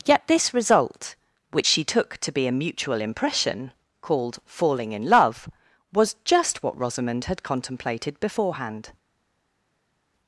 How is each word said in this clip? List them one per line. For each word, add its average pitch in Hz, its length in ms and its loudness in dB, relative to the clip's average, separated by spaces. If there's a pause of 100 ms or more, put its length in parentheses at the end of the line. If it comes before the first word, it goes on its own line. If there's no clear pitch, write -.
Yet - 220 4
this 330 260 2
result, 220 600 2 (360)
which - 160 0
she - 180 2
took - 340 -2
to - 140 -6
be 135 160 0
a 123 40 0
mutual 131 500 -2
impression, 120 720 -4 (280)
called 123 440 -2
falling 123 480 0
in 107 160 -4
love, 180 400 4 (420)
was 214 320 2
just - 400 2
what - 160 -4
Rosamond 120 460 -4
had 185 180 -6
contemplated 127 800 -6
beforehand. 135 680 -4 (1400)